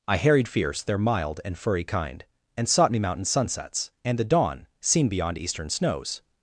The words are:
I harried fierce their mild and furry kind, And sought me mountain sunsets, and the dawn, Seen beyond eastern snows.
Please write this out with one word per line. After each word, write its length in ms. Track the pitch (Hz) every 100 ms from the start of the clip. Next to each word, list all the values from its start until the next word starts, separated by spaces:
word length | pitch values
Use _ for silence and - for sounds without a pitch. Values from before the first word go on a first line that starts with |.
| -
I 100 | 98
harried 300 | 131 147 120
fierce 360 | 117 76 73
their 160 | - 101
mild 420 | 107 107 78 78
and 140 | 101 87
furry 260 | 113 92
kind, 400 | 85 98 76 64 - _ _ -
And 120 | 117
sought 240 | - 156
me 80 | 113
mountain 260 | 98 90
sunsets, 640 | 98 139 120 - 69 - - _
and 140 | 120 120
the 60 |
dawn, 420 | 113 165 98 67 - _
Seen 280 | - 170 127
beyond 280 | 92 85 85
eastern 320 | 85 - 78
snows. 540 | - 175 71 - - _ _